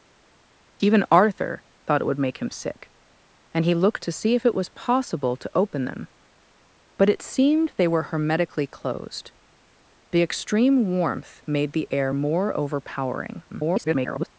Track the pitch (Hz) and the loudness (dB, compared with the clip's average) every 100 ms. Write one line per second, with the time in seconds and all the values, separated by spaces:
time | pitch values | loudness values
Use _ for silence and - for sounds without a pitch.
0 | _ _ _ _ _ _ _ _ 202 208 | _ _ _ _ _ _ _ _ 4 4
1 | - 170 214 - - - _ _ - 147 | 6 6 6 0 -6 -8 _ _ -2 0
2 | 135 139 131 - 120 - - - - _ | 0 -2 -2 -4 -8 -6 -8 -10 -18 _
3 | _ _ _ _ _ 165 165 170 190 - | _ _ _ _ _ 0 2 4 2 0
4 | - - 220 233 240 202 185 - - 254 | -8 -2 0 2 2 0 -6 -6 0 0
5 | 254 151 127 127 - - 156 143 127 - | 0 -2 -2 -2 -2 -2 0 -2 -4 -6
6 | - _ _ _ _ _ _ _ _ - | -14 _ _ _ _ _ _ _ _ 0
7 | 196 - - - 277 311 320 - 170 165 | 2 2 -4 2 4 4 0 2 2 2
8 | 156 156 151 160 175 - 143 - 135 120 | 0 -2 0 0 0 -2 -4 -4 -6 -6
9 | - - - _ _ _ _ _ _ _ | -8 -12 -16 _ _ _ _ _ _ _
10 | _ 170 170 - - 214 254 269 202 180 | _ 0 0 -4 -2 2 4 4 2 2
11 | 156 95 - - - 147 147 156 - 139 | 0 -2 -8 -14 -4 -2 0 -2 -2 -2
12 | 135 139 147 165 202 - 147 143 - - | 0 0 0 0 -2 -2 -2 -4 -6 -6
13 | 131 - - - - - 156 180 - 135 | -6 -6 -8 -12 -12 -6 -2 0 0 -2
14 | 127 - - | -2 -4 -6